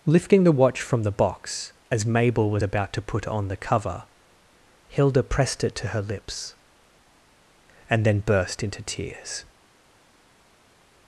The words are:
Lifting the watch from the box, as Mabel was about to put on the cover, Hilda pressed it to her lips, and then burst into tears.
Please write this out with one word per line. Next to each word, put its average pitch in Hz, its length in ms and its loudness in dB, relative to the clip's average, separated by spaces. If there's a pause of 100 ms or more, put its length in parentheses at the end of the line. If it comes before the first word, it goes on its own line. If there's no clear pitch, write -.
Lifting 180 380 4
the 170 60 8
watch 131 300 4
from 117 220 -2
the 104 80 0
box, - 600 -2 (180)
as 110 160 0
Mabel 113 420 2
was 104 160 0
about 101 300 -4
to - 100 -6
put - 240 -6
on 101 220 -4
the 95 80 -6
cover, 113 480 -2 (840)
Hilda 135 380 2
pressed - 400 -2
it - 100 -2
to - 140 -8
her 107 140 -4
lips, - 520 -10 (1400)
and 113 140 2
then 104 160 4
burst 98 420 0
into 104 220 -8
tears. - 600 -10 (1600)